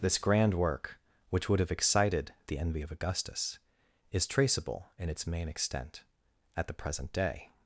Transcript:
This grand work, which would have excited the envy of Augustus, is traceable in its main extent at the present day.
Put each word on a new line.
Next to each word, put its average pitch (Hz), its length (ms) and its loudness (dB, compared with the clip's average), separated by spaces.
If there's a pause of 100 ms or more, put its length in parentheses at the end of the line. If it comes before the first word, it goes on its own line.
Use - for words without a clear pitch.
This 92 160 4
grand 104 380 4
work, 85 440 -2 (300)
which - 180 0
would 101 120 4
have 90 120 0
excited 95 640 2 (140)
the 76 100 -4
envy 80 240 -2
of 76 100 -8
Augustus, - 680 -4 (520)
is 92 140 2
traceable - 640 0 (100)
in 85 120 -4
its - 180 -4
main 82 200 -2
extent - 540 -6 (560)
at 82 80 -2
the - 80 -8
present - 400 -6
day. - 380 -2 (140)